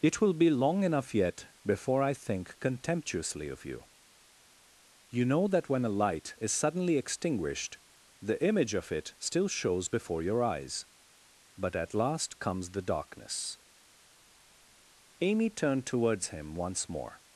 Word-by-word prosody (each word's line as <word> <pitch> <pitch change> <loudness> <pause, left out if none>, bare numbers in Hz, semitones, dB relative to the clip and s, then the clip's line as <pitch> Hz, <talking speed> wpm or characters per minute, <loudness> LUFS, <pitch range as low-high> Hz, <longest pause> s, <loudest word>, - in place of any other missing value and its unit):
It 155 +9 +5
will 210 -4 +6
be 170 0 +7
long 150 +7 +4
enough 150 -8 +1
yet 95 -6 +1 0.2
before 130 0 +2
I 140 0 +3
think 95 -7 -6
contemptuously 130 - -2
of 65 -2 -10
you. - - -10 1.3
You 125 0 +2
know 155 +10 +4
that 180 -7 +2
when 130 -3 +2
a - - +1
light 100 -6 0
is 110 -2 0
suddenly 165 +3 +3
extinguished, 130 - -2 0.4
the 110 +9 -2
image 170 - +4
of - - -3
it - - -4
still 180 +4 +1
shows 90 - 0
before 100 -8 -2
your 110 +7 +2
eyes. 70 - -2 0.7
But - - -3
at 85 - -3
last 130 +9 0
comes 90 -3 -3
the 100 +1 -4
darkness.' 90 - -4 1.6
Amy 215 +5 +3
turned 135 -4 +1
towards 115 -7 +1
him 75 0 -10
once 90 +1 -2
more. - - -8
125 Hz, 145 wpm, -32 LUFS, 95-160 Hz, 1.6 s, be